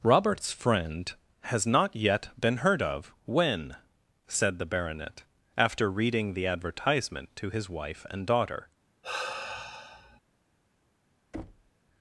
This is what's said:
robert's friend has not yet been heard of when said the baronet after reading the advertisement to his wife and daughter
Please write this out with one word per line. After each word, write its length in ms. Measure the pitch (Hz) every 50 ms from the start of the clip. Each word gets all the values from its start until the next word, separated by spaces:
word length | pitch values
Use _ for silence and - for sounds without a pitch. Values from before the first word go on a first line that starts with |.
| -
robert's 480 | 113 127 180 202 214 - - - -
friend 600 | - - - 123 113 95 82 80 78 85 90 - - _ _ _ _ _
has 260 | - - 127 110 104
not 280 | 117 117 147 190 196 -
yet 340 | 113 107 101 98 107 - - - -
been 180 | - 113 123
heard 240 | 117 131 190 202 143
of 320 | 101 76 69 69 - - - _ _
when 500 | - 113 160 175 151 113 82 76 65 - - _ _ _ _ _ _ _ _ _
said 300 | - - - 110 101 92
the 80 | 87 87
baronet 600 | 80 90 90 87 82 78 78 73 76 - - - _ _ _ _ _ _
after 360 | - 117 117 - - 113 101
reading 420 | 95 104 113 120 117 113 107 101 90
the 140 | 92 92
advertisement 840 | 92 90 85 87 85 - - - 139 151 135 - - - 69 69 _ _
to 160 | - - 98
his 180 | 107 110 104 92
wife 380 | 87 78 73 76 78 - - -
and 160 | - 98 95
daughter 440 | 101 120 120 110 - - - - _ _ _ _ _ _ _ _ - - - - - - - - - - - - - - - - - - - - - - - _ _ _ _ _ _ _ _ _ _ _ _ _ _ _ _ _ _ _ _ _ _ - - - - - _ _ _ _ _ _ _ _ _